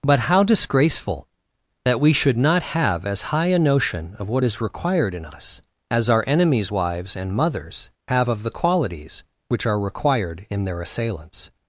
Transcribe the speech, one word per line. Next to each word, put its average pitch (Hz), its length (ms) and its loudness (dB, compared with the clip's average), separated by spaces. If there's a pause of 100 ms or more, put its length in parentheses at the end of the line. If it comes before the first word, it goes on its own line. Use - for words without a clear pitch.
But 139 180 4
how 185 220 4
disgraceful, 147 840 2 (580)
that 123 140 2
we 147 140 6
should 135 240 2
not 156 260 2
have 95 420 -2
as 101 180 -2
high 160 240 -2
a 180 120 2
notion 127 580 0
of 101 120 -6
what 127 160 0
is 117 180 -2
required 120 520 -2
in 87 120 -8
us - 360 -10 (280)
as 117 180 2
our 113 180 4
enemies' 139 460 2
wives 90 460 -2
and 95 180 -4
mothers 110 560 -4 (180)
have 127 220 2
of 110 160 -2
the 113 80 -4
qualities 104 720 -2 (260)
which 117 160 -2
are 104 140 2
required 98 680 -2
in 101 160 -2
their 87 160 -4
assailants! 87 720 -6 (180)